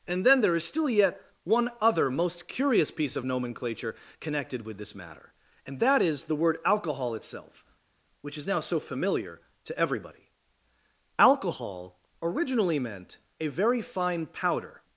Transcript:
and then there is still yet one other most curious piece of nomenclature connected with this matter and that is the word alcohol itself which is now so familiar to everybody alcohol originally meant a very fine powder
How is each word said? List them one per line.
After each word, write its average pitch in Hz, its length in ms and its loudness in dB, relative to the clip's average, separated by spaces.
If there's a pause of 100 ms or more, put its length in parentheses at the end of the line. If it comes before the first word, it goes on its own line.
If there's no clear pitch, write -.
and 185 180 -2
then 262 160 6
there 180 140 4
is 165 100 0
still 311 240 -2
yet 202 320 4 (220)
one 233 360 2
other 165 300 4
most 160 380 -2
curious 226 440 2
piece 147 260 -2
of 127 100 -2
nomenclature 123 720 -2 (240)
connected 135 460 -4
with 107 120 -8
this 104 180 -10
matter 82 380 -16 (320)
and 135 140 -10
that 254 220 4
is 156 240 0
the 156 100 0
word 160 300 2
alcohol 139 480 0
itself - 500 -10 (580)
which 147 160 -8
is 147 100 -6
now 180 140 0
so 165 180 0
familiar 131 640 -2 (240)
to 156 120 -6
everybody 117 540 -4 (880)
alcohol 131 800 2 (220)
originally 196 580 0
meant 104 380 -8 (220)
a 160 80 -4
very 208 340 0
fine 180 440 -4
powder - 560 -4 (140)